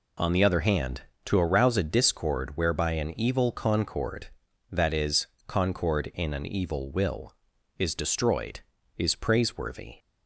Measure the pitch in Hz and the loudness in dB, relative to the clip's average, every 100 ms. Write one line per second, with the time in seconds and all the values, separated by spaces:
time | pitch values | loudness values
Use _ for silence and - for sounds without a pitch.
0 | _ - 85 90 98 85 85 95 65 64 | _ -2 2 4 4 4 2 0 0 -6
1 | - _ - 98 85 95 123 110 78 117 | -12 _ 0 2 4 4 4 2 2 2
2 | - - 78 67 67 73 82 82 82 80 | 2 0 -2 -2 -4 0 0 2 0 0
3 | 76 - 117 131 123 - 113 107 104 80 | -4 -2 0 2 0 0 0 0 0 -4
4 | 60 - - - _ _ _ 85 80 78 | -6 -6 -14 -18 _ _ _ 0 0 2
5 | 76 76 - _ - 101 95 90 85 76 | 0 -2 -4 _ -4 0 0 0 0 0
6 | - - 80 71 - 98 87 71 69 85 | -2 -4 -4 -4 -4 -4 -2 -4 -4 -2
7 | 95 107 67 _ _ _ _ _ 87 - | -2 -2 -10 _ _ _ _ _ -4 -2
8 | 78 - 120 73 57 - - _ _ - | -4 0 0 0 -2 -12 -18 _ _ -4
9 | 87 - - 113 117 - 58 - - - | -2 -2 2 2 2 -4 -10 -10 -14 -18
10 | _ _ | _ _